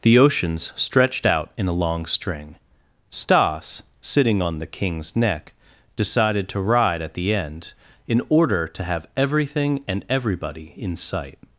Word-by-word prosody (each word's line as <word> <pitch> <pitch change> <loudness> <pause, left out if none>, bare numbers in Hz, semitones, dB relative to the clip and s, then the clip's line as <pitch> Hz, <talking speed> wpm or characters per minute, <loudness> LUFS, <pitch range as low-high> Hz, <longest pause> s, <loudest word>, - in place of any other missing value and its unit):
The 115 +1 +7
oceans 90 - +4
stretched - - +3
out - - +1
in 95 - -2
a 90 - -1
long 85 -1 -2
string. 75 -5 -3 0.6
Stas, - - +2 0.2
sitting 115 -9 +3
on 85 -3 -2
the 80 - -7
King's 80 -4 -5
neck, 115 -3 -1 0.4
decided 105 -3 +2
to 100 - -4
ride 100 -5 +2
at 80 0 -8
the 95 +4 -1
end 80 -4 -6 0.3
in 120 +1 +2
order 125 - +3
to 80 +4 -9
have 85 -2 -4
everything 145 0 0
and 100 +1 -4
everybody 85 - -3
in 90 -4 -6
sight. - - -3
95 Hz, 150 wpm, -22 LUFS, 80-120 Hz, 0.6 s, The